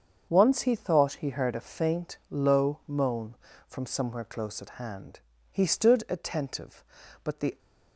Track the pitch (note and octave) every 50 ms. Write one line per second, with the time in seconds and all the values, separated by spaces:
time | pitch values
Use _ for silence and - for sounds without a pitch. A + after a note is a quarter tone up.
0 | _ _ _ _ _ _ E3 F3+ G#3+ C4 C4+ - - B3+ A#3+ - - - E3 D3+
1 | C#3+ C#3 - - - C#3+ B2+ C#3+ C3 B2+ G#2+ A#2+ - - - - E3 D#3+ E3 F3
2 | F3 - - _ _ _ - D3 C#3 C#3 C#3 C#3 C#3 C#3+ D3 - _ - C#3+ C#3+
3 | C#3 B2+ A#2+ A#2 A2 A2 A2+ _ _ - - - _ _ - C3+ C3 - - -
4 | B2+ A#2+ A#2 A#2+ A2 _ - A#2+ A2 G#2 - - G2+ - - - B2 A2+ G2+ F#2+
5 | - - - - _ _ _ _ _ _ _ - G3 E3 - - - A3+ B3 A#3
6 | - - - - - - - D#3+ C#3 C3+ - - - A#2+ - - _ _ _ -
7 | - - - _ _ D3+ D3 _ - C#3+ - _ _ _ _ _ _ _ _